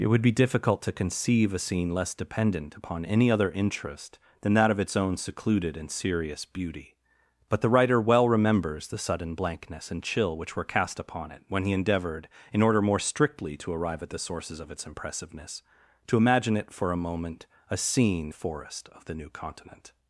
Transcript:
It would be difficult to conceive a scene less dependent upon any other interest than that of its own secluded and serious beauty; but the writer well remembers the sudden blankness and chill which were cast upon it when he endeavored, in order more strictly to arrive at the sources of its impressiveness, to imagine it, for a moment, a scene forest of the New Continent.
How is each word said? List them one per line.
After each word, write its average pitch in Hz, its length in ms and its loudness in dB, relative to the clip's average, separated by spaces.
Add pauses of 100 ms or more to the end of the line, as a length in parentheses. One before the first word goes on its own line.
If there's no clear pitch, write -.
It 107 80 0
would 113 140 4
be 120 180 4
difficult 120 400 2
to - 100 -4
conceive 107 600 0
a 90 60 -4
scene 87 340 -2
less 92 220 -2
dependent 90 600 -2
upon 82 300 -8
any 113 240 4
other 104 220 4
interest 87 680 -4 (240)
than 104 140 4
that 110 160 8
of 101 80 2
its 95 160 -2
own 95 200 2
secluded 92 600 -2
and 78 140 -10
serious 82 520 -4
beauty; 80 520 -8 (540)
but - 120 0
the 120 80 2
writer 127 320 6
well 117 260 6
remembers 107 600 2
the 110 100 -8
sudden 82 360 -4
blankness 80 580 -6
and 85 100 -6
chill 87 360 0
which 82 180 -10
were 87 80 -4
cast - 360 -2
upon 78 320 -10
it - 180 -20
when 95 160 0
he 98 80 0
endeavored, 90 560 -2 (240)
in 107 80 4
order 110 180 4
more 101 200 2
strictly - 580 -2
to 90 160 -6
arrive 82 280 -4
at 82 60 -10
the - 100 -10
sources 80 400 -8
of 78 140 -14
its - 140 -12
impressiveness, - 760 -12 (440)
to - 100 2
imagine 117 400 4
it, - 160 -4
for 90 200 -2
a 87 120 -2
moment, 85 420 -6 (240)
a 95 60 -2
scene 87 560 0
forest - 640 -10
of - 100 -20
the 85 100 -10
New 76 140 -10
Continent. - 640 -16 (180)